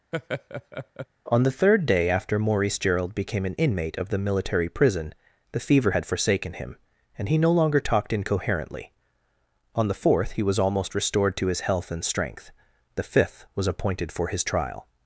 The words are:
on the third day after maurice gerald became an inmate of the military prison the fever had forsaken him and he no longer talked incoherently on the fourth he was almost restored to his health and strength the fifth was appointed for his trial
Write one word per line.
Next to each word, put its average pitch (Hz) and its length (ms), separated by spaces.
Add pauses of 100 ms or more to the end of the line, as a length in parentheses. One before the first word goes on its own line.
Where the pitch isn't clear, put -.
(1300)
on 120 140
the 131 80
third 196 340
day 90 240
after 92 300
maurice 104 400
gerald 90 340
became 98 320
an 92 120
inmate 92 420
of 92 120
the 98 80
military 95 520
prison 90 420 (400)
the - 80
fever 127 320
had 87 160
forsaken - 480
him 65 260 (360)
and 107 140
he 156 80
no 165 140
longer 156 280
talked - 320
incoherently 95 800 (840)
on 113 120
the 98 120
fourth 107 320
he 113 100
was 98 160
almost 98 380
restored 98 420
to 95 100
his 90 120
health 90 320
and 85 120
strength - 460 (460)
the 92 80
fifth - 500
was 98 140
appointed 90 440
for 85 180
his 92 140
trial 65 440 (180)